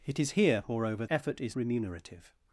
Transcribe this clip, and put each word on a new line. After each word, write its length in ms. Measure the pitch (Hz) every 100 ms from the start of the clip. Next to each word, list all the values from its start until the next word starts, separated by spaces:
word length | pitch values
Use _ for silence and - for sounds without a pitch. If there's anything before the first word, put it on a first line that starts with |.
It 160 | - 139
is 120 | 143
here, 340 | 196 196 107 -
moreover, 400 | 117 110 110 113
effort 320 | 156 147 -
is 160 | 120
remunerative. 800 | 131 117 120 104 85 - 87 - _ _